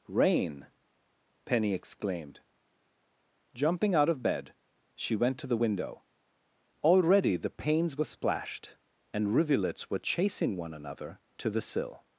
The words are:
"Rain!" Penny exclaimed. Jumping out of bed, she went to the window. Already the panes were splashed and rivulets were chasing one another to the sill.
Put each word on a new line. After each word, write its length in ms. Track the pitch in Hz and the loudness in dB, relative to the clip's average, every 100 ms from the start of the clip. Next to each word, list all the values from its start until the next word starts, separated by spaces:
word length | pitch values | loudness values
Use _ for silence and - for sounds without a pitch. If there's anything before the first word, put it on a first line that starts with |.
| - | -2
"Rain!" 600 | 101 160 165 87 71 - _ _ _ _ _ _ _ | 2 4 2 -2 -6 -16 _ _ _ _ _ _ _
Penny 280 | - 120 107 | -2 0 0
exclaimed. 680 | 95 - - 101 90 73 - _ _ _ _ _ _ _ _ _ _ _ | -2 -6 -6 -4 -4 -8 -16 _ _ _ _ _ _ _ _ _ _ _
Jumping 420 | 120 147 175 208 | 0 0 2 2
out 140 | 170 147 | 4 4
of 140 | 143 | 2
bed, 320 | 113 76 71 _ _ _ _ | 0 -2 -6 _ _ _ _
she 220 | - - 107 | -10 -2 2
went 220 | 123 131 | 2 0
to 80 | 131 | -2
the 120 | |
window. 480 | 117 113 98 69 57 _ _ _ _ _ _ _ _ | 0 2 0 -4 -8 _ _ _ _ _ _ _ _
Already 540 | 156 185 165 196 135 90 | 4 6 6 4 4 0
the 140 | 101 | -2
panes 460 | - 151 160 170 135 | -4 0 2 0 -2
were 80 | |
splashed 720 | 151 - 110 80 - - - - _ _ _ | -4 -2 -2 -2 -6 -12 -16 -20 _ _ _
and 220 | 107 104 | -2 0
rivulets 560 | 123 156 127 92 - - | 2 2 2 0 -4 -6
were 80 | 98 | -4
chasing 580 | - - 202 - 151 92 | -2 -2 -2 0 -2 -2
one 180 | 82 | -6
another 440 | 78 71 71 76 92 _ - | -8 -10 -8 -10 -12 _ -6
to 120 | 113 | -2
the 100 | 107 | -2
sill. 440 | - 101 62 - _ | -2 -4 -4 -10 _